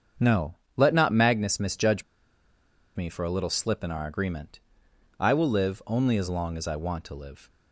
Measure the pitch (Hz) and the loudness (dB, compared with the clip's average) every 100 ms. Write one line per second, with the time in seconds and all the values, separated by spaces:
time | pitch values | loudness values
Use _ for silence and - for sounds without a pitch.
0 | _ - 120 107 76 - _ - 143 165 | _ 0 2 2 0 -10 _ 2 4 4
1 | 160 113 117 113 101 - 98 - 110 104 | 2 4 4 2 -2 -2 -4 2 2 2
2 | - _ _ _ _ _ _ _ _ - | -4 _ _ _ _ _ _ _ _ -8
3 | 85 - 85 92 87 - - 104 87 80 | -8 -4 -4 -2 -2 -4 -2 -4 -4 -6
4 | 76 73 95 80 78 - _ _ _ _ | -6 -4 -4 -4 -10 -20 _ _ _ _
5 | _ _ 101 147 160 104 95 98 - 117 | _ _ 2 2 2 2 0 -2 -4 0
6 | 131 110 90 87 85 82 80 78 85 85 | 0 0 0 -2 -4 -4 -4 -4 -4 -6
7 | - 71 71 69 - _ _ | -8 -12 -12 -16 -20 _ _